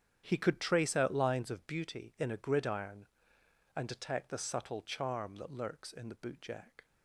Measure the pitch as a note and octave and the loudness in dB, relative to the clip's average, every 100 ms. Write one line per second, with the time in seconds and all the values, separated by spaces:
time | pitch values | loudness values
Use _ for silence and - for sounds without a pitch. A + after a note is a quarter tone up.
0 | _ _ - E3+ F#3 - - F3 D#3 D#3 | _ _ 0 4 4 2 4 4 4 4
1 | C3 C#3 C3 B2+ A2+ G#2+ - D#3 D#3+ A#2+ | 4 6 4 4 0 -6 -4 -6 -4 -8
2 | A2+ _ C#3 A2 - C#3+ B2+ G#2 G2+ G2+ | -12 _ -2 -2 2 2 2 -2 -4 -12
3 | G2+ _ _ _ _ _ _ - A#2+ B2 | -18 _ _ _ _ _ _ -6 -6 -6
4 | - C3 - C3+ - B2 - A2 - - | -2 -2 -2 -6 -2 -2 -2 -8 -6 -4
5 | C3 A#2+ G#2 G2+ - B2+ A2+ - - - | -2 -2 -4 -8 -10 -4 -4 -6 -14 -10
6 | A#2 A2 A#2 - - G#2+ - - _ _ | -10 -8 -8 -8 -10 -10 -12 -20 _ _